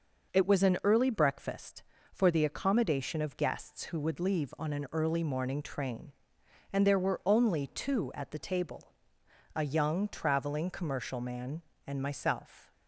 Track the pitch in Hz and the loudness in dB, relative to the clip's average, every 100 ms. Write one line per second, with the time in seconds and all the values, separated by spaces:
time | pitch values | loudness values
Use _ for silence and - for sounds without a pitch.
0 | _ _ _ 190 185 196 190 180 202 220 | _ _ _ 2 4 6 6 4 4 4
1 | 262 226 143 - - - - - - _ | 4 4 2 2 -8 -8 -12 -16 -20 _
2 | - - 185 160 151 - 196 220 208 139 | -20 2 4 4 0 0 2 2 2 0
3 | - 160 151 - 135 - - - - 165 | -2 -4 -4 0 -2 -2 -8 -10 -6 -2
4 | 151 156 180 190 139 - 156 147 147 160 | -2 -2 0 0 -2 -4 -4 -4 -2 0
5 | 160 170 160 131 127 139 - - 135 113 | 0 0 0 0 -2 -4 -4 -4 -4 -6
6 | 143 _ _ _ _ - _ 196 202 196 | -10 _ _ _ _ -20 _ 2 4 4
7 | 190 - 185 220 240 165 139 - - 269 | 2 0 2 4 4 0 -2 -6 -2 0
8 | 131 139 139 156 - 180 165 - - _ | -2 -6 -8 -8 -2 -2 -2 -8 -16 _
9 | _ _ _ - _ 160 147 151 151 175 | _ _ _ -20 _ -6 -2 0 0 0
10 | 208 - 156 139 143 147 175 - 160 135 | -2 -2 0 0 -2 -4 -4 -4 -4 -4
11 | - 127 123 123 123 156 _ _ - 143 | -4 -6 -6 -6 -6 -8 _ _ -8 -4
12 | 135 143 160 123 - - - _ | -4 -2 -2 -2 -6 -20 -20 _